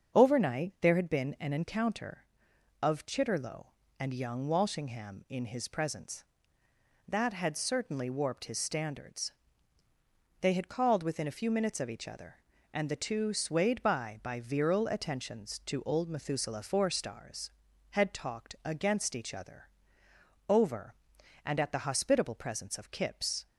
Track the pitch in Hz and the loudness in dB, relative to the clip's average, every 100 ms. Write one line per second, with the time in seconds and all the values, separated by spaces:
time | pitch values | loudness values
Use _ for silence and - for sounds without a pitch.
0 | _ - 262 285 156 120 180 _ 170 170 | _ 8 8 8 4 0 -4 _ 6 6
1 | 175 143 131 - 147 156 170 214 233 - | 2 0 0 -2 -2 -2 -2 0 0 -2
2 | 104 - _ _ _ _ _ _ 147 151 | -10 -12 _ _ _ _ _ _ 0 0
3 | - - 254 175 127 - - _ _ _ | -4 0 2 0 -2 -10 -16 _ _ _
4 | 135 127 123 123 139 165 202 - 143 117 | -4 -2 -4 -2 0 2 2 -2 -6 -8
5 | 104 98 - 131 117 120 - - 156 104 | -10 -12 -8 -6 -4 -6 -6 -4 -4 -4
6 | - - _ _ _ _ _ _ _ _ | -12 -16 _ _ _ _ _ _ _ _
7 | - 202 240 185 175 151 - 254 233 139 | -4 -2 -2 0 -2 -2 -2 -2 0 -4
8 | 127 131 143 117 - 113 - 156 156 127 | -2 0 -2 -2 -6 -4 -2 -2 -2 -6
9 | - - - _ _ _ _ _ _ _ | -12 -8 -8 _ _ _ _ _ _ _
10 | _ _ _ _ 185 185 - - 254 208 | _ _ _ _ 2 2 -2 2 4 4
11 | 165 160 151 - 226 226 220 - 123 113 | 2 -2 -4 -2 0 2 0 -2 -4 -4
12 | - - 85 - _ _ _ - 151 147 | -8 -10 -14 -18 _ _ _ -4 -2 -2
13 | - 214 214 202 - 156 202 240 220 151 | -2 0 0 -2 0 4 4 4 2 0
14 | 113 107 123 123 117 143 156 190 226 208 | -2 -8 -6 -6 -2 2 4 4 2 -2
15 | - 131 - 113 101 - - 139 - 151 | -2 -4 -6 -10 -10 -10 -4 -4 0 0
16 | 170 156 - 135 - 107 - 196 190 - | 0 -6 -2 -2 -2 -6 0 2 2 0
17 | 104 110 110 - - _ _ _ _ 208 | -6 -12 -14 -12 -12 _ _ _ _ 2
18 | 202 - 139 117 - - - 156 196 208 | 2 2 -6 -6 -12 -8 -6 0 0 0
19 | - 120 - 98 - - - _ _ _ | -2 -4 -6 -10 -10 -16 -20 _ _ _
20 | _ - _ _ - 214 196 113 - - | _ -20 _ _ 4 4 4 0 -10 -20
21 | _ - - - 139 151 147 135 143 131 | _ -20 -20 -10 -2 0 0 0 -2 -2
22 | - - 131 113 127 110 92 - - - | 4 4 4 -4 -6 -6 -6 -10 -10 -4
23 | 170 - - - - | -4 -2 -6 -6 -8